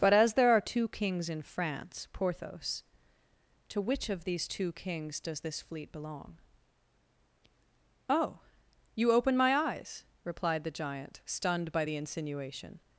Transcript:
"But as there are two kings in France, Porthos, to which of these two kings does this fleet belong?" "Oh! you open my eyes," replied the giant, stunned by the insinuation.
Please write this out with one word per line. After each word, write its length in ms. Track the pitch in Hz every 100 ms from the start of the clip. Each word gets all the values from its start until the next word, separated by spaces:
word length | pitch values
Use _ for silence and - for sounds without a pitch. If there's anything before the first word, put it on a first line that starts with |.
"But 120 | 196
as 200 | 208 226
there 180 | 254 247
are 100 | 226
two 260 | - 240 233
kings 420 | - 202 180 165
in 140 | 156
France, 640 | - - 170 139 175 - -
Porthos, 720 | - 185 175 - 170 - - _ _ _ _ _ _ _ _ _
to 100 | 208
which 300 | 196 269 -
of 140 | 185
these 240 | 160 175 -
two 240 | - 180
kings 480 | - 185 165 156 -
does 220 | 170 156
this 200 | 160 -
fleet 300 | - 160 147
belong?" 480 | 156 151 147 - 165 - _ _ _ _ _ _ _ _ _ _ _ _ _ _ _ -
"Oh! 300 | 311 185 - - _ _ _ _
you 160 | - 233
open 260 | 233 254 254
my 180 | 262
eyes," 500 | 277 311 170 - - _ _
replied 400 | 175 165 170 160
the 80 | 156
giant, 500 | 151 147 139 139 - -
stunned 440 | - 185 175 165
by 140 | 160
the 120 | 156 151
insinuation. 840 | 151 - 151 143 135 - - - _